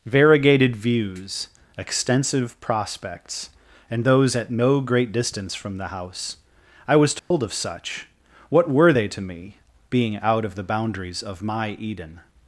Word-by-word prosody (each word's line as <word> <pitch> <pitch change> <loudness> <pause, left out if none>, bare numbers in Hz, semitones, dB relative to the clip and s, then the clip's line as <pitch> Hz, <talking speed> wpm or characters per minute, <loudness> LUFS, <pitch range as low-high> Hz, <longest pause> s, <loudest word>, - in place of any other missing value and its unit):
Variegated 140 -3 +6
views, 100 -5 -3 0.3
extensive 130 -1 -1
prospects, 110 -4 -6 0.4
and 115 0 -3
those 130 0 +5
at 120 -1 -3
no 125 +4 +2
great 125 -1 +1
distance 115 -6 -3
from 100 -2 -8
the 95 -2 -8
house, 90 -1 -8 0.5
I 145 - +4
was 150 -1 +6
told 175 0 -2
of 110 - -5
such, - - -6 0.4
what 170 -2 +4
were 160 +5 +7
they 115 -8 +1
to 100 - -9
me, 95 +1 -12 0.3
being 115 -4 0
out 110 +1 +2
of 95 -3 -9
the 105 - -8
boundaries 95 -4 -4
of 100 -3 -12
my 110 0 -4
Eden? 90 -6 -11
115 Hz, 150 wpm, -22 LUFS, 100-130 Hz, 0.5 s, were